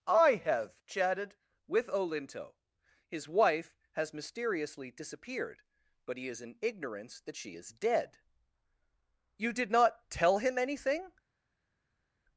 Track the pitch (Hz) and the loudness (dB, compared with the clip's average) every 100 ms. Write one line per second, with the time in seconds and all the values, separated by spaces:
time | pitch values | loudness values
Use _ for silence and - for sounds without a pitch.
0 | - 311 320 214 160 123 107 _ _ 196 | 4 6 8 6 0 0 -2 _ _ 0
1 | 185 185 202 _ _ _ - 190 233 196 | 0 0 -6 _ _ _ -2 0 0 -2
2 | 180 156 135 117 - _ _ _ _ _ | 0 -4 -6 -12 -12 _ _ _ _ _
3 | _ 165 143 180 202 156 - _ _ - | _ -12 -2 4 4 4 -6 _ _ -6
4 | 156 151 - 233 240 175 147 - 131 - | -4 -6 -10 -6 -4 -2 -6 -8 -14 -12
5 | 151 147 - 254 98 - _ _ _ _ | -14 -14 -10 -8 -8 -10 _ _ _ _
6 | - 127 127 113 117 117 220 214 135 104 | -10 -8 -8 -10 -12 -6 -6 -4 -8 -8
7 | 110 - - 143 107 85 - 113 220 220 | -12 -14 -14 -12 -12 -14 -16 -4 0 0
8 | 98 _ _ _ _ _ _ _ _ _ | -2 _ _ _ _ _ _ _ _ _
9 | _ _ _ _ 226 233 226 233 233 - | _ _ _ _ -4 -2 2 6 6 4
10 | _ - 175 196 254 254 254 285 269 311 | _ 4 4 6 2 0 -2 -2 -2 -2
11 | 370 _ _ _ _ _ _ _ _ _ | -4 _ _ _ _ _ _ _ _ _
12 | _ _ _ | _ _ _